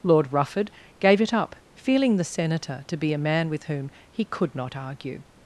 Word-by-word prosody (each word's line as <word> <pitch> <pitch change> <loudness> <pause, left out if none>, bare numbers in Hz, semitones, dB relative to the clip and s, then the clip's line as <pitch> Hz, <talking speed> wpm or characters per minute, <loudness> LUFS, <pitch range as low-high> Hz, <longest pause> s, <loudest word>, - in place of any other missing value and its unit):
Lord 155 -6 +5
Rufford 170 +9 0 0.3
gave 195 +2 +7
it 225 - +2
up, 220 -3 0 0.2
feeling 265 -3 +3
the 180 - +1
Senator 160 -5 -3
to 170 - -4
be 155 0 0
a 150 - -3
man 160 +2 +1
with 155 -1 -5
whom 140 -3 -5 0.2
he 225 0 -3
could 180 -5 -3
not 130 0 -7
argue. 135 0 -9
160 Hz, 200 wpm, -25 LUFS, 140-195 Hz, 0.3 s, gave